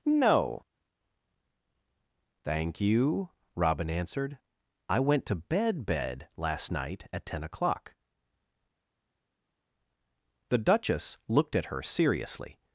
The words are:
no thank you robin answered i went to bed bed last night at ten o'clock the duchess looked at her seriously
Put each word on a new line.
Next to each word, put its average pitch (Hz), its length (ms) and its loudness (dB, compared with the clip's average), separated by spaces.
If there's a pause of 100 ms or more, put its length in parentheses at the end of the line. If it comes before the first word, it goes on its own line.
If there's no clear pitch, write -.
no 185 600 4 (1800)
thank 80 380 -2
you 135 480 2 (260)
robin 80 340 0
answered 135 500 -4 (500)
i 98 120 2
went 139 260 2
to 104 80 0
bed 175 520 -2
bed 65 500 -4
last 80 340 -4
night 76 420 -6
at 87 120 -6
ten 78 180 -6
o'clock - 520 -4 (2500)
the 123 100 2
duchess 113 600 0 (100)
looked 123 280 2
at 85 100 0
her 67 160 -8
seriously - 760 -2 (160)